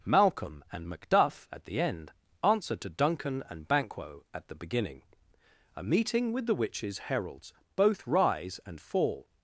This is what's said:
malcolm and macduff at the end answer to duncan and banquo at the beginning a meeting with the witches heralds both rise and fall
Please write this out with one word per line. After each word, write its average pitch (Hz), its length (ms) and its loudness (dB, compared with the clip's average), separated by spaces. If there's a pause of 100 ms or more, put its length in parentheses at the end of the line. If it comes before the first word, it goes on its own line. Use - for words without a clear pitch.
malcolm 107 640 2
and 87 160 -8
macduff 143 640 2
at - 140 -14
the 107 140 -2
end 90 320 -2 (300)
answer 196 340 2
to 95 120 -10
duncan 139 640 0
and 80 180 -10
banquo 85 560 -2 (100)
at - 140 -8
the 80 80 -12
beginning 85 460 -4 (760)
a 80 80 -8
meeting 226 480 0
with 240 140 -4
the 226 80 2
witches 110 440 -4
heralds 85 560 -6 (220)
both 208 300 2
rise 110 600 2
and 85 140 -10
fall 120 460 -2 (180)